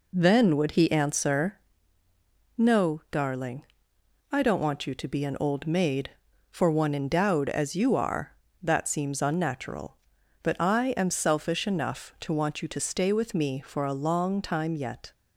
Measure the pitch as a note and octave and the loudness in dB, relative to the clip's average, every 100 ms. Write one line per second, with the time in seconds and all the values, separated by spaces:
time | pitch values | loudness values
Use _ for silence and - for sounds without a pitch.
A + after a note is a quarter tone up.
0 | _ F3+ E3+ A#3 G#3+ D3 D3+ - E3 D#3 | _ 4 6 6 6 4 2 4 4 4
1 | C#3+ - D3 C#3 F3+ - _ _ _ _ | 0 0 0 0 0 -4 _ _ _ _
2 | _ _ _ _ _ - A#3 A3 F3 D#3 | _ _ _ _ _ 0 4 4 2 -2
3 | _ D#3 C#3 C3 B2+ C3 - _ _ _ | _ -2 -2 -2 -6 -8 -14 _ _ _
4 | _ _ _ C#4+ C4 F3 D3+ C#3+ - C3 | _ _ _ 0 2 2 0 -2 -6 -8
5 | C#3 C#3+ C#3+ - D3 C#3+ D#3+ F3 E3+ C3+ | -6 -4 -4 -2 -2 0 0 0 2 0
6 | C3+ _ _ _ _ - F3 D#3 D3+ C#3+ | -6 _ _ _ _ 0 2 2 0 0
7 | C#3 E3 G3+ D#3+ C#3 - C#3+ F3 B3+ D#3+ | 0 2 2 2 0 -2 -4 0 0 2
8 | - - - _ _ _ E3 D#3 - - | 0 -4 -8 _ _ _ 0 0 0 -4
9 | C#3+ C#3+ C#3+ E3+ D#3+ B2 - - - _ | -4 -2 0 0 -2 -4 -10 -10 -10 _
10 | _ _ _ _ E3 - E3+ A3+ B3+ - | _ _ _ _ -4 0 2 2 0 0
11 | F#3 - E3+ D3+ - E3+ - F#3 B2 C3+ | -2 0 2 0 0 -4 -2 -2 -4 -6
12 | - _ - D#3 D3+ - D#3+ C#3+ - - | -14 _ -4 -2 -2 -4 -8 -6 -4 -2
13 | F#3 G#3+ A3+ E3 C#3+ C3 - D3+ C#3 C#3 | 0 0 0 -2 -2 -4 -6 -4 -4 -2
14 | D3+ F3 F3+ G3 - D#3+ D#3+ D#3+ B2 - | -2 0 0 -4 -4 -4 -2 -4 -6 -8
15 | - _ _ | -16 _ _